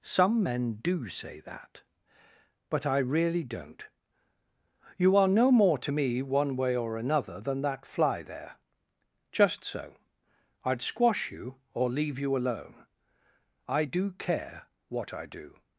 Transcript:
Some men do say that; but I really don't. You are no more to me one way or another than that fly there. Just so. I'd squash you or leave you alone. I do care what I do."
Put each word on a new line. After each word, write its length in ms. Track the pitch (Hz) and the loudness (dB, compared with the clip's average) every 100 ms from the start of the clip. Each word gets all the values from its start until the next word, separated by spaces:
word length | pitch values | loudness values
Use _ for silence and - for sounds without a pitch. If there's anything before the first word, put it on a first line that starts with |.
Some 420 | - - 190 233 | 0 4 4 4
men 340 | 175 123 123 | 2 2 0
do 340 | 107 165 185 107 | -2 -2 -2 -4
say 320 | - 85 76 | -8 -10 -12
that; 420 | 90 92 - - _ _ _ _ _ _ _ _ _ | -12 -14 -14 -20 _ _ _ _ _ _ _ _ _
but 160 | 151 143 | -2 2
I 120 | 135 | 0
really 460 | 127 156 170 170 | 2 2 2 0
don't. 420 | 131 95 76 - - _ _ _ _ _ _ _ _ _ - - | -4 -8 -10 -16 -20 _ _ _ _ _ _ _ _ _ -20 2
You 200 | 185 196 | 4 6
are 120 | 190 | 6
no 240 | 202 254 | 6 6
more 260 | 247 196 143 | 6 6 4
to 140 | - | 0
me 320 | 143 135 120 | 0 0 0
one 340 | 135 139 143 127 | 0 0 0 0
way 200 | 131 123 | 0 0
or 200 | 117 113 | -2 -4
another 440 | 123 151 101 92 | 0 0 -2 -8
than 220 | 110 135 | -4 -2
that 220 | 143 135 | -2 -4
fly 380 | - - 151 95 | -10 0 0 0
there. 340 | 80 78 78 - _ _ _ _ _ _ _ | -8 -12 -14 -18 _ _ _ _ _ _ _
Just 320 | - 196 - | 2 2 2
so. 320 | - - 73 - _ _ _ _ _ _ | -8 -10 -10 -18 _ _ _ _ _ _
I'd 180 | 127 131 | -4 -4
squash 480 | - - 240 208 - | -4 2 2 2 -6
you 260 | 82 110 - _ | -8 -10 -12 _
or 160 | 120 123 | -2 0
leave 280 | 131 151 135 | 0 -2 -2
you 180 | 139 135 | -2 0
alone. 500 | 123 104 - - - _ _ _ _ _ _ _ - | 0 -4 -8 -18 -20 _ _ _ _ _ _ _ -4
I 160 | 139 | -2
do 300 | 151 175 196 | 0 -2 -4
care 540 | 185 - 143 71 85 - _ _ | -4 -2 -2 -4 -14 -20 _ _
what 240 | 120 104 | -6 -6
I 140 | 85 80 | -10 -10
do." 320 | 85 73 - _ | -12 -14 -20 _